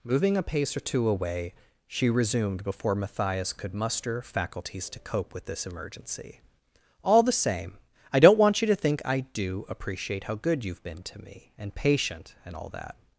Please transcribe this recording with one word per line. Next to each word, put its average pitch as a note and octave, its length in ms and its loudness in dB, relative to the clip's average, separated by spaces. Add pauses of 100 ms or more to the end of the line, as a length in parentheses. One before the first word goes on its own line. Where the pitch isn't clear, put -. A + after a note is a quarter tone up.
Moving E3 340 2
a F#3 60 0
pace D3 320 -2
or - 40 -2
two A#2+ 280 0
away, F2 460 -2 (340)
she - 220 0
resumed A2 540 0
before G2+ 320 -2
Matthias F#2+ 580 -4
could F2+ 220 -10
muster A2+ 480 -4
faculties - 680 -8
to - 100 -14
cope - 340 -4
with F2+ 120 -10
this F2 200 -8
emergency: - 760 -12 (640)
"All A3 200 8
the B3 80 2
same, F2+ 460 -2 (360)
I C#3 60 6
don't G3 180 12
want G#3 240 6
you A3 60 2
to G#3 80 4
think D3 280 0
I C3 180 -2
do G2 460 -4
appreciate - 580 -6
how A2 100 -4
good D3 280 -2
you've F2+ 200 -6
been F2 200 -10
to - 160 -14
me - 380 -18
and G#2 160 -8
patient, C3+ 640 0 (100)
and F2 100 -10
all E2 140 -10
that. - 260 -12 (240)